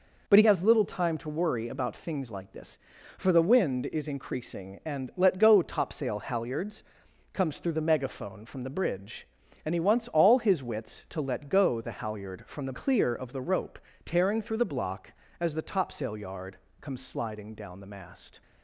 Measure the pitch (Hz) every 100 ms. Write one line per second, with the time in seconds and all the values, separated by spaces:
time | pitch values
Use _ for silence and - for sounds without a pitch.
0 | _ _ _ 208 214 180 196 226 196 -
1 | 170 160 156 151 175 120 113 127 123 -
2 | - 147 120 101 95 107 98 - _ -
3 | - - 185 170 165 240 156 127 127 156
4 | 147 139 - 135 - 107 92 95 160 139
5 | 131 - 185 185 214 208 160 - 139 -
6 | 131 104 - 120 120 135 208 - _ _
7 | _ _ _ - 170 - 175 156 156 156
8 | 131 - 107 101 110 135 127 156 170 95
9 | 101 - - _ _ - 156 170 175 233
10 | - 156 185 247 226 165 123 110 - -
11 | - 165 135 120 143 190 185 117 113 -
12 | 110 107 98 92 - - 135 127 - 254
13 | 135 117 123 135 139 175 87 - _ _
14 | - 175 185 220 - 220 214 135 95 95
15 | - _ _ _ 170 147 - 190 185 -
16 | 123 107 98 95 95 - _ _ - 127
17 | - 147 113 104 104 107 98 92 98 98
18 | 90 - - - _ _